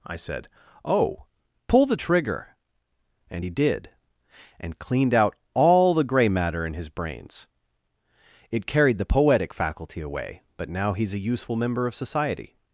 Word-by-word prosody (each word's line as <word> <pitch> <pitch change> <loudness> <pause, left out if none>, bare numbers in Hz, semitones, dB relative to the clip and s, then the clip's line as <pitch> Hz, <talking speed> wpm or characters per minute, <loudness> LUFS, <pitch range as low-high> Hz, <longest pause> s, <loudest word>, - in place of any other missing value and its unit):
I - - -9
said, - - -6 0.4
"Oh, - - 0 0.4
pull 255 +4 +7
the 235 -5 0
trigger!" 175 -5 -1 0.7
and 90 -1 -7
he 90 - -5
did, 145 +12 -1 0.7
and 80 -1 -10
cleaned 125 -1 +1
out 105 -3 +4 0.2
all 180 +2 +6
the 155 -2 +3
gray 130 -3 +3
matter 85 -3 -1
in 80 -2 -6
his 85 -2 -9
brains. 80 -3 -9 1.0
It 115 -4 -4
carried 145 -7 +4
the 100 - -2
poetic 140 +7 +3
faculty 85 - -6
away, 70 -1 -9
but - - -8
now 100 +4 -2
he's 105 0 -3
a 100 - -4
useful 115 +3 -4
member 120 +1 -1
of 120 - -6
society. - - -4
115 Hz, 155 wpm, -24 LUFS, 90-140 Hz, 1.0 s, pull